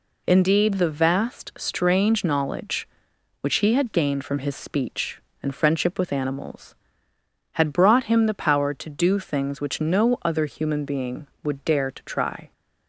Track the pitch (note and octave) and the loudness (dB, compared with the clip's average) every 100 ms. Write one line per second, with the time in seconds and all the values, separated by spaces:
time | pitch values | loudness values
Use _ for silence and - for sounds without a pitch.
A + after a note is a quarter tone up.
0 | _ _ - F#3 F3+ G3+ G#3+ G3 E3+ D3+ | _ _ 2 4 6 4 2 2 0 2
1 | E3 F#3 A#3+ - - - - - F3+ F#3 | 2 4 0 -6 -18 -8 -8 0 2 2
2 | G#3 A3 E3 C#3+ C#3 - G#3 - - _ | 2 2 0 0 -2 -6 -6 -8 -8 _
3 | _ _ _ _ C#3+ - G#3 B3 C4 E3+ | _ _ _ _ -4 0 2 2 2 0
4 | C#3+ C#3 - C#3+ C#3 - - C#3+ B2+ - | 0 -2 -2 -2 -2 -6 -4 -2 -2 -6
5 | - - _ _ C#3 - D3+ D#3+ F3+ - | -8 -10 _ _ -8 0 0 2 -2 -2
6 | F3+ C#3 C3 C3+ - - - _ _ _ | -2 -2 -2 -4 -8 -12 -18 _ _ _
7 | _ _ _ _ _ - D#3 C#3+ F#3+ B3 | _ _ _ _ _ -2 0 4 4 4
8 | - A3+ A3 G#3 - D3 C#3+ D3 D#3+ C#3+ | 2 2 2 0 0 2 0 -4 -10 0
9 | F3 G3+ - C#3 C#3 C#3 D3 - D#3 F#3 | 2 2 -2 -2 -2 -4 -6 -2 0 2
10 | A#3 B3 E3+ D#3 D3+ - D#3 D3 C#3+ C#3 | 2 0 -2 -2 -2 -2 -2 -2 -2 -4
11 | B2 B2+ C#3+ _ D3+ C#3 - D3 C3+ - | -4 -6 -12 _ -6 -4 0 0 -2 -8
12 | - - - - - _ _ _ | -8 -4 -4 -6 -16 _ _ _